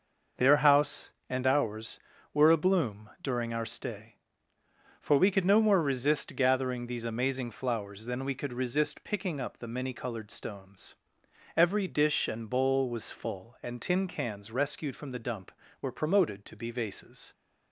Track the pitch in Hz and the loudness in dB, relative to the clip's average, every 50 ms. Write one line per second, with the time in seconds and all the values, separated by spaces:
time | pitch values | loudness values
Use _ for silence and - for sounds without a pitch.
0 | _ _ _ _ _ _ _ - 127 131 147 139 139 147 143 143 147 - - - | _ _ _ _ _ _ _ 2 4 4 4 6 6 6 6 6 4 0 -4 -8
1 | - - _ _ _ _ 131 131 127 131 139 147 127 107 104 110 113 - - - | -10 -14 _ _ _ _ -6 0 0 2 2 2 0 -2 -4 -8 -8 -8 -10 -12
2 | _ _ - - _ _ _ 147 151 160 165 156 156 190 190 180 143 110 101 104 | _ _ -20 -20 _ _ _ 6 6 6 6 6 4 2 2 2 2 0 -4 -8
3 | 107 104 - _ - 139 123 120 117 117 117 117 113 - - - - 127 110 101 | -16 -18 -16 _ -4 -2 -2 0 -2 -2 -2 -4 -4 -4 -6 -6 -6 -6 -6 -6
4 | 107 110 _ _ _ _ _ _ _ _ _ _ _ _ _ _ _ _ _ _ | -12 -20 _ _ _ _ _ _ _ _ _ _ _ _ _ _ _ _ _ _
5 | - - 147 139 175 202 - 196 165 185 202 220 220 214 202 180 156 139 135 123 | 2 2 4 6 6 4 4 2 4 6 4 6 6 6 4 4 4 2 0 2
6 | 120 143 156 - - - 139 123 127 127 131 127 131 127 127 120 120 117 123 117 | 2 2 2 2 0 -6 -2 2 4 4 4 4 2 -2 -2 -2 -2 -4 -4 -2
7 | 113 117 110 117 127 135 131 127 123 120 - - - 127 120 110 101 101 101 98 | -2 -2 -2 0 0 0 0 -2 -4 -6 -6 -4 -2 -2 -2 -2 -4 -8 -10 -10
8 | 110 120 123 127 135 139 131 - 147 131 123 120 127 120 120 147 151 - - - | -6 -4 -4 -4 -2 -4 -4 -4 -6 -6 -2 -2 -2 0 2 0 0 0 -2 -10
9 | _ - 214 196 - 185 160 139 127 104 - _ 123 113 117 127 127 131 123 - | _ -6 -6 -4 -2 -4 -4 -4 -6 -6 -6 _ -8 -6 -4 -4 -4 -4 -6 -6
10 | - 127 117 113 107 104 - - - 117 104 98 95 95 101 - - - - _ | -6 -6 -6 -6 -8 -8 -10 -8 -6 -8 -8 -10 -14 -18 -14 -12 -12 -12 -12 _
11 | _ _ _ _ _ _ _ - - - - - 170 170 190 208 196 165 127 147 | _ _ _ _ _ _ _ -20 -20 -6 2 2 2 2 2 -2 -2 0 2 2
12 | 147 151 - - - - 110 117 113 104 127 131 131 135 135 135 135 123 120 113 | 2 2 2 -2 -2 -4 -4 -6 -6 -2 0 2 2 2 2 2 0 0 -2 -4
13 | - - - - - 120 104 92 98 113 117 _ - 120 120 120 - - 180 190 | -4 -6 -10 -6 -6 -6 -6 -6 -10 -16 -16 _ -8 -8 -6 -6 -2 0 0 0
14 | 196 180 - - 135 117 104 101 101 101 110 127 143 139 - - 160 143 123 - | 0 -2 -4 -4 -4 -4 -6 -8 -10 -6 -2 0 0 0 -2 -4 -4 -6 -6 -6
15 | 156 139 127 120 113 131 113 98 92 - _ _ - - _ _ - 131 - - | -8 -8 -8 -6 -4 -4 -4 -4 -8 -16 _ _ -20 -20 _ _ -6 -6 -2 -2
16 | 156 156 185 202 175 - 101 98 _ - 113 101 117 117 117 123 113 104 - - | 0 2 4 4 4 2 -2 -10 _ -14 -10 -6 -6 -4 -2 -2 -2 -2 -4 -8
17 | - 110 127 - - - - _ _ _ _ _ _ _ | -10 -10 -10 -10 -10 -10 -12 _ _ _ _ _ _ _